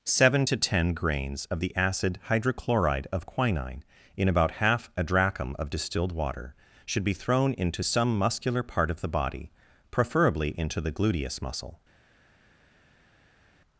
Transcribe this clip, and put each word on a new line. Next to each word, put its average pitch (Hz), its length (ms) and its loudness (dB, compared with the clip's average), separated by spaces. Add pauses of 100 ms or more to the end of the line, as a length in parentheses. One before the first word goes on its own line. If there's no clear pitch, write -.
Seven 131 420 4
to 127 100 0
ten 87 380 2
grains 69 540 -2
of 87 120 -4
the 90 160 -2
acid 95 540 0
hydrochloride 110 840 2
of 90 160 -4
quinine 71 560 -2 (320)
in 95 140 2
about 82 240 4
half 113 440 0
a 87 60 0
drachm 92 560 0
of 78 100 -4
distilled 85 440 -2
water 67 420 -6 (300)
should - 180 -2
be 95 120 0
thrown 131 400 0
into 90 280 -2
some 117 360 2
muscular 120 440 0
part 82 300 0
of 85 80 -4
the - 80 -4
body, 71 440 -4 (400)
preferably 95 580 2 (100)
into 80 220 -2
the 78 100 -2
gluteus 85 500 -2
muscle. - 380 -10 (2000)